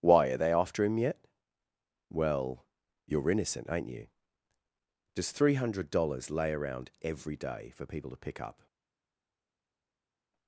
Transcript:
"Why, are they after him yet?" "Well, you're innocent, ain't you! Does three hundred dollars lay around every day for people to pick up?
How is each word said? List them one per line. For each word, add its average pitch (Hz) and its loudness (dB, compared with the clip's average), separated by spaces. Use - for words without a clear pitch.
"Why, 82 8
are 64 -2
they 80 2
after 87 2
him 110 2
yet?" 120 -4
"Well, 69 -2
you're 73 0
innocent, 104 -2
ain't 80 -4
you! 57 -12
Does - -4
three 143 4
hundred 104 -4
dollars 76 -2
lay 78 0
around 69 -6
every 78 -6
day 58 -10
for - -12
people 69 -10
to 64 -14
pick - -12
up? 57 -10